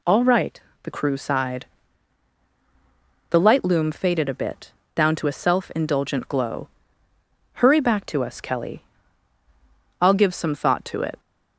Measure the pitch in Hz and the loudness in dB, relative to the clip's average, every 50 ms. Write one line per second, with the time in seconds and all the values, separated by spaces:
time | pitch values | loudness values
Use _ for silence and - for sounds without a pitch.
0 | _ 175 190 233 247 254 247 202 143 - _ - _ _ _ _ - - - - | _ 2 2 4 4 4 4 2 2 -2 _ -14 _ _ _ _ -12 -12 -8 -2
1 | - 143 139 135 - - 143 131 131 127 127 127 - _ _ _ _ _ _ _ | -2 -2 -2 -2 -2 -2 -2 0 0 -2 -6 -8 -10 _ _ _ _ _ _ _
2 | _ _ _ _ _ _ _ _ _ _ _ _ _ _ _ _ _ _ _ _ | _ _ _ _ _ _ _ _ _ _ _ _ _ _ _ _ _ _ _ _
3 | _ _ _ _ _ _ - 170 180 214 247 277 - 180 180 165 156 156 151 - | _ _ _ _ _ _ 2 4 6 6 4 4 2 0 0 2 0 -2 -4 -2
4 | - 180 175 160 147 139 127 - 120 - - _ - - _ _ _ _ _ - | -2 -2 0 0 -2 -4 -4 -4 -6 -6 -6 _ -18 -20 _ _ _ _ _ 0
5 | 156 156 160 - - 147 143 - - 180 175 190 185 - - 165 160 151 147 139 | 0 0 0 0 -2 -4 -4 -2 0 0 0 0 -2 -6 -4 -4 -2 0 0 -2
6 | 139 - 147 135 - _ - 131 123 113 - - 147 _ _ _ _ _ _ _ | -2 -2 -4 -6 -4 _ -2 -2 -2 -2 -6 -8 -10 _ _ _ _ _ _ _
7 | _ _ _ _ _ _ _ _ _ _ _ - - 254 294 320 254 240 220 202 | _ _ _ _ _ _ _ _ _ _ _ 2 4 4 4 4 2 0 -2 -2
8 | - - - 143 123 123 - - - - 127 123 117 107 - - _ _ _ _ | -4 -4 -4 -4 -4 -4 -8 -14 -6 -6 -6 -6 -4 -8 -10 -12 _ _ _ _
9 | _ _ _ _ _ _ _ _ _ _ _ _ _ _ _ _ _ _ _ _ | _ _ _ _ _ _ _ _ _ _ _ _ _ _ _ _ _ _ _ _
10 | 175 190 196 190 208 185 180 - - 160 147 - - 139 127 - - - - - | 2 4 4 4 2 0 0 -4 -4 -4 -4 0 0 0 0 0 -4 -8 -6 -6
11 | 92 - - _ _ _ _ _ _ _ _ | -6 -6 -8 _ _ _ _ _ _ _ _